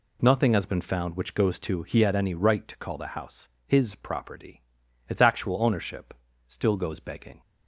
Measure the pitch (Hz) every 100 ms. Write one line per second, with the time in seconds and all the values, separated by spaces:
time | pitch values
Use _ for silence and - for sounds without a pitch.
0 | _ _ 123 131 131 107 95 90 - 92
1 | 87 85 - - 95 - - 90 80 117
2 | 104 98 98 85 104 107 - - - 73
3 | 73 - 71 - - _ _ 139 117 -
4 | - 73 - 76 80 - _ _ _ _
5 | _ - 120 - 107 92 117 90 - -
6 | - - _ _ _ - 113 101 85 78
7 | - 73 - 62 _ _